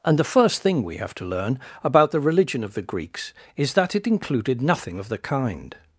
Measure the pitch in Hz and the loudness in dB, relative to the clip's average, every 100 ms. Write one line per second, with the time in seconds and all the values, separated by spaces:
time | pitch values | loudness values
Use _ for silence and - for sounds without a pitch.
0 | - 151 151 254 233 - 196 170 90 85 | 4 2 4 4 4 2 0 0 -2 -6
1 | 95 - 92 90 101 131 - - 147 151 | -8 -8 -6 -4 -2 -4 -6 -6 4 6
2 | 151 160 143 170 185 131 104 104 95 95 | 6 2 2 2 2 -2 -4 -6 -6 -6
3 | 80 - - - - - 143 196 180 208 | -6 -12 -14 -16 -14 -4 0 0 0 -2
4 | 226 214 - 135 110 123 139 180 - 90 | 0 -2 0 -2 0 0 0 0 -2 -10
5 | 104 107 - 139 127 78 62 - _ | -6 -8 -4 -2 -2 -4 -12 -18 _